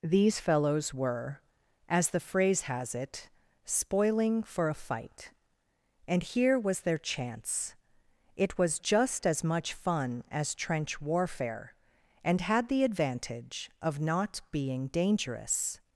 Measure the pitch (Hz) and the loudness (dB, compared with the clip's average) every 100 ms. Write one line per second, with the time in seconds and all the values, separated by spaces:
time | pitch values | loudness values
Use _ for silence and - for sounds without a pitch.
0 | 165 190 208 - - 151 147 151 147 131 | 4 6 6 4 2 4 4 0 -2 -2
1 | 131 120 123 143 _ _ _ _ - 170 | -2 -2 -6 -10 _ _ _ _ 0 2
2 | 170 175 - 190 190 185 - 127 127 123 | 2 -2 0 2 4 2 -2 -6 -4 -6
3 | 135 - - _ _ _ - - - 190 | -6 -10 -16 _ _ _ -4 -2 2 4
4 | 214 220 220 226 220 - 160 151 - 117 | 4 4 2 0 -2 0 0 -2 -6 -6
5 | - - - _ _ _ _ _ _ _ | -6 -18 -20 _ _ _ _ _ _ _
6 | - 180 - 240 254 262 202 185 175 160 | -2 -2 0 2 4 4 2 -2 -2 -2
7 | - - 123 113 - - - - _ _ | -4 -6 -6 -8 -6 -4 -6 -12 _ _
8 | _ _ _ - 190 - 175 - - 208 | _ _ _ -2 -2 2 0 2 2 4
9 | 262 - 185 156 165 165 - - 185 165 | 4 2 0 2 0 0 -2 -4 -2 0
10 | 127 120 - 151 147 - - 160 151 - | -2 -6 -6 -4 -4 -4 -2 -2 -2 -6
11 | 147 175 180 - 123 113 120 _ _ _ | -2 0 0 -2 -4 -6 -12 _ _ _
12 | _ _ - 175 180 220 240 269 262 190 | _ _ 0 0 2 0 2 2 2 2
13 | 143 123 - 120 123 - - _ 160 143 | 0 -2 -6 -10 -10 -12 -12 _ -4 -2
14 | 156 170 208 - - 151 135 127 135 170 | 0 0 -2 -6 -6 -4 -2 -2 -2 0
15 | 185 208 - 113 110 - - - _ | 2 2 0 -6 -4 -2 -2 -6 _